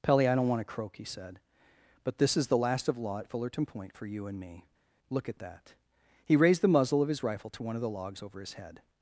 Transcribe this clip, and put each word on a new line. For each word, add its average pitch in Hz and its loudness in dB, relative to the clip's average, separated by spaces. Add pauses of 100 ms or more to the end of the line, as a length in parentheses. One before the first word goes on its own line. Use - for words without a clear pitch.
"Pelly, 139 6
I 127 4
don't 127 2
want 120 2
to 104 -8
croak," - -8
he 107 -14
said, 92 -14 (640)
"but - -4
this 139 4
is 147 2
the 127 4
last 120 0
of 131 -2
Law 104 -4
at 104 -12
Fullerton 123 -4
Point 95 -12
for - -14
you 104 -8
and 98 -8
me. 85 -14 (420)
Look 131 -4
at - -10
that!" 87 -16 (520)
He 156 6
raised 170 6
the 202 4
muzzle 143 4
of 143 0
his 151 -4
rifle 110 -6
to - -12
one 113 -4
of 117 -6
the 120 -4
logs 98 -8
over 101 -14
his 95 -14
head. 82 -16 (200)